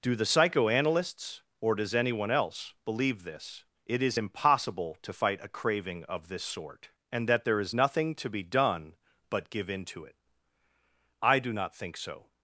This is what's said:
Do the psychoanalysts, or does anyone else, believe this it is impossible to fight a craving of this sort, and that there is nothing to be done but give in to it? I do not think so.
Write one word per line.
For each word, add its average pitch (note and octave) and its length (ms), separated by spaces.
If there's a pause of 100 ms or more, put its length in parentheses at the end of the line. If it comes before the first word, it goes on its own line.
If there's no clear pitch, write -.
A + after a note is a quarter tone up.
Do B2 140
the A2 100
psychoanalysts, D#3 1160 (160)
or A2 160
does G2+ 180
anyone A#2 380
else, B2 420 (120)
believe A2+ 380
this - 420 (200)
it A#2+ 160
is B2+ 160
impossible G#2+ 880
to G2+ 100
fight G2+ 320
a A#2 60
craving F#2 560
of E2+ 240
this F#2 140
sort, - 460 (220)
and A#2 180
that A#2 160
there G#2+ 140
is G2+ 160
nothing D3+ 440
to - 120
be G2+ 140
done F2 520 (360)
but G2 200
give G2+ 200
in F#2+ 160
to D#2+ 180
it? C#2 120 (1040)
I C3 160
do A#2+ 140
not F#2+ 220
think E2+ 220
so. - 300 (160)